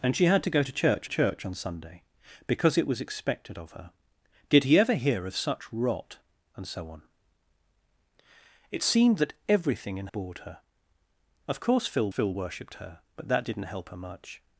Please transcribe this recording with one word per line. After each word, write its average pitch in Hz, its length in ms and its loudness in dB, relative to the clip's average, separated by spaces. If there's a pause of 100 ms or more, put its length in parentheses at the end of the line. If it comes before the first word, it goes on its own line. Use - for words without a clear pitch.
And 131 120 2
she 180 100 4
had 190 180 4
to 190 60 -2
go 147 140 2
to 139 80 -4
church - 380 0
church - 400 -2
on 92 100 -6
Sunday 85 480 -10 (440)
because 143 300 4
it 151 100 4
was 117 140 -2
expected - 560 -6
of 85 160 -12
her, 85 180 -14 (580)
did 143 140 8
he 143 160 6
ever 220 160 4
hear 113 320 0
of 95 80 -6
such - 380 -6
rot 113 460 -4 (360)
and 95 120 -10
so 82 220 -10
on. 80 140 -16 (1700)
It - 120 -6
seemed 233 360 6
that 151 140 0 (160)
everything 165 480 2
in 98 160 -8
bored 92 280 -8
her. - 180 -14 (880)
Of - 140 -6
course 247 260 2
Phil 110 240 0
Phil 101 260 0
worshipped - 420 -8
her, 90 240 -12 (180)
but - 120 -12
that 127 160 0
didn't 98 260 -6
help 95 200 -10
her 90 60 -12
much. 90 440 -12 (180)